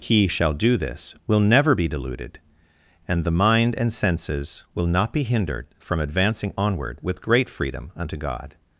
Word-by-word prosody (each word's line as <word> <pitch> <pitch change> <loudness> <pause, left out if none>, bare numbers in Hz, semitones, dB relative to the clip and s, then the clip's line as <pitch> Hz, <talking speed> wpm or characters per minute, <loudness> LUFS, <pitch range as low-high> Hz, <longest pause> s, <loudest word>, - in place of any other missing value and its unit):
He 105 -4 +4
shall 85 -3 +1
do 115 +11 +2
this - - -1
will 105 -1 +4
never 125 +9 +6
be 85 -10 +2
deluded, 65 -5 -8 0.7
and 85 -2 0
the 85 - -1
mind 115 +7 +4
and 115 -1 0
senses 80 -9 -1
will 85 0 -1
not 95 +6 +1
be 150 - +1
hindered 100 - -2
from 85 -3 -4
advancing 100 +7 0
onward 100 -2 -2
with 90 0 -4
great 120 +3 +3
freedom 70 +5 -7
unto 85 -2 -6
God. 75 -4 -8
95 Hz, 170 wpm, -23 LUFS, 80-115 Hz, 0.7 s, never